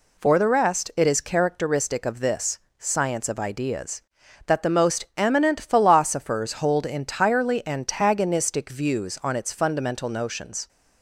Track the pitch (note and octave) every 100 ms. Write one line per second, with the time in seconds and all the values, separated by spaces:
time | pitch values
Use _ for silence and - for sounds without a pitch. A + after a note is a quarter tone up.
0 | _ _ D3 D#3+ G#3+ C4 G#3 F3+ - -
1 | D#3 C#3+ - E3+ F3 - D#3+ D3 - B2+
2 | B2 A#2 B2+ A2 - - _ _ - E3
3 | C3+ A#2+ - A2 G#2 G2+ C3 F2+ - -
4 | _ _ - - - D#3+ E3 E3+ E3+ -
5 | - - G#3+ C#4+ D#4 D4+ - A#3+ G3+ D#3+
6 | D3+ C#3 - A2+ A2 - D3+ D3 C#3+ D3
7 | C3+ - G3 B3 B3 B3 - C#3 C3 -
8 | G#3 G#3 F#3 E3+ - D3 C3 C3 D3 B2
9 | F#2 - C#3 B2 - - D#3+ D3+ B2+ B2
10 | B2 A2+ A#2 - - A#2+ - _ _ _